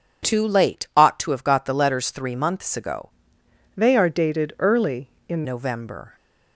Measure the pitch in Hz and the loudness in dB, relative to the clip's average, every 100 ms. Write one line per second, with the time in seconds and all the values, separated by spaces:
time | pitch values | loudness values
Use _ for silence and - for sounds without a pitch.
0 | _ _ - 214 214 196 151 - - - | _ _ -2 0 2 4 2 0 -2 6
1 | 151 - - 131 - 135 - 135 139 131 | 6 4 -4 -2 2 0 0 0 0 0
2 | - - 131 123 156 185 - 123 95 53 | -6 -8 -8 -4 -4 -4 -8 -8 -6 -10
3 | - _ _ _ _ _ _ - 233 254 | -12 _ _ _ _ _ _ 0 2 4
4 | 175 156 156 156 151 - 196 240 190 127 | 2 0 -2 0 -4 0 0 2 0 -4
5 | 135 _ - 170 143 123 131 117 113 87 | -10 _ -8 -6 -4 -4 -6 -6 -8 -12
6 | 101 _ _ _ _ | -14 _ _ _ _